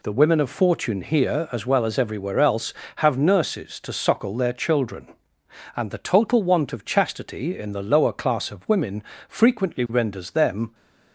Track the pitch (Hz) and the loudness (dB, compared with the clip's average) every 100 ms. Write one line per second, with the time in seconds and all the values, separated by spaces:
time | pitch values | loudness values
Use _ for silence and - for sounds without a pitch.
0 | 110 107 156 160 135 - 180 170 - 98 | -4 2 4 4 0 0 0 2 -2 -4
1 | 82 151 101 127 165 117 113 131 113 110 | 0 0 2 -2 -4 -6 0 2 2 0
2 | 113 107 98 104 143 113 - - - - | -2 -4 -2 2 2 2 -6 -12 -18 0
3 | 156 131 151 196 - - - - - - | 0 4 4 4 0 -6 -12 -12 -10 -2
4 | - - 101 113 123 123 - 151 120 78 | 0 0 -2 -2 -2 -2 0 0 0 -6
5 | 67 _ _ _ _ - - - 107 - | -14 _ _ _ _ -20 -10 -6 -6 -6
6 | - 196 226 240 180 175 143 113 - - | 2 2 4 2 4 2 2 -4 0 0
7 | 180 - - 85 143 180 104 101 101 147 | 0 -6 -10 -6 -6 -4 -6 -6 0 2
8 | 135 - 135 113 - 98 - 214 113 104 | 2 0 -2 -2 -4 -10 0 0 0 -6
9 | - - - - 240 247 185 143 120 120 | -10 -20 -18 2 2 4 -4 -2 0 0
10 | 113 95 90 156 143 98 113 _ _ _ | 0 -4 -4 0 0 0 -6 _ _ _
11 | _ | _